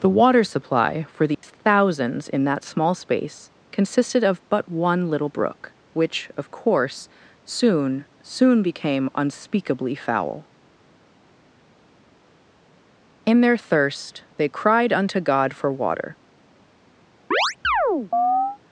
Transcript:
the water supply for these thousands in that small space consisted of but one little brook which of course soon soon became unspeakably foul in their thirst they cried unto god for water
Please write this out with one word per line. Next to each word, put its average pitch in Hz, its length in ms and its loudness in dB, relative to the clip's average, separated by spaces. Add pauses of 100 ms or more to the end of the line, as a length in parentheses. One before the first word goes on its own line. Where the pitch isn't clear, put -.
the 190 80 2
water 233 340 4
supply 139 640 -2
for - 220 -2
these - 240 -6
thousands 165 760 0
in 139 180 -2
that 139 180 -2
small 165 320 -2
space - 560 -6 (200)
consisted 240 520 0
of 196 260 0
but 208 180 -2
one 175 440 -2
little 147 180 -2
brook - 460 -6 (180)
which - 420 -4
of 143 140 -10
course - 580 -2 (380)
soon 143 600 0 (180)
soon 247 400 2
became 139 500 -2
unspeakably 139 800 -4
foul 101 540 -4 (2750)
in 233 140 6
their 240 160 4
thirst - 680 -2 (140)
they 147 120 0
cried 226 420 2
unto 196 300 0
god 135 320 2
for - 180 -2
water 120 460 -4 (2500)